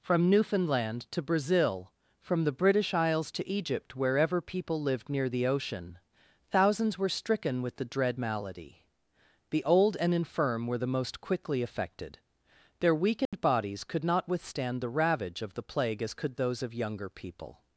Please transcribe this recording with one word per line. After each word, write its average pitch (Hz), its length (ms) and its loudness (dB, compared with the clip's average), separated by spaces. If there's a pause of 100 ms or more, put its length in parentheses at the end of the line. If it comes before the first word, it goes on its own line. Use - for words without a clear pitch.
From 175 300 4
Newfoundland 151 680 2 (100)
to 175 100 -2
Brazil; 143 720 0 (260)
from 170 240 0
the 151 80 2
British 196 400 2
Isles 160 420 0
to - 140 -6
Egypt, 185 480 -4
wherever 139 460 2
people 165 400 -4
lived 135 280 -2
near 135 200 0
the 123 160 0
ocean, 95 540 -4 (500)
thousands 208 480 2
were 190 100 0
stricken 160 540 -2
with 123 140 -4
the 131 100 -4
dread 127 340 -2
malady. 104 680 -6 (640)
The 156 140 0
old 185 320 6
and 175 180 2
infirm 131 540 0
were 120 100 0
the 120 80 0
most 131 340 -2
quickly 151 420 -2
affected; - 580 -8 (580)
their 170 160 4
weakened 214 460 -2
bodies 104 420 0
could 156 220 -4
not 170 240 0
withstand 127 540 -4
the 120 120 -4
ravage 143 480 0
of 104 120 -8
the 117 100 -8
Plague 113 360 -2
as 113 140 -4
could 131 220 -6
those 127 260 -2
of 120 100 -6
younger 107 380 -6
people. - 540 -14 (120)